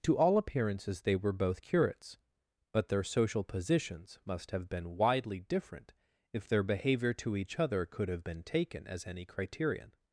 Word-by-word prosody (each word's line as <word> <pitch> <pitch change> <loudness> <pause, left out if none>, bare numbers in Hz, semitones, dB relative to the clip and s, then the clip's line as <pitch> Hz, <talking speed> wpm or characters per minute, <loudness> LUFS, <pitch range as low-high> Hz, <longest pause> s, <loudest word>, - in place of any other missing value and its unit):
To 160 - +5
all 180 +6 +8
appearances 105 - 0
they 100 - +3
were 100 +2 +1
both 95 -1 0
curates, - - +1 0.5
but 110 0 +1
their 100 0 +2
social 110 +2 +2
positions 95 - -1
must 90 -3 -6
have 90 -1 -4
been 85 -1 -6
widely 115 -6 +3
different 185 - -4 0.4
if 105 -4 -6
their 105 -2 +4
behavior 120 +4 +2
to 110 -2 -3
each 95 - -5
other 100 - +2
could 100 +2 -3
have 90 -1 -3
been 85 -1 -8
taken 160 - -2
as 95 -2 -8
any 90 0 -8
criterion. 95 0 -3
100 Hz, 170 wpm, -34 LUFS, 90-115 Hz, 0.5 s, all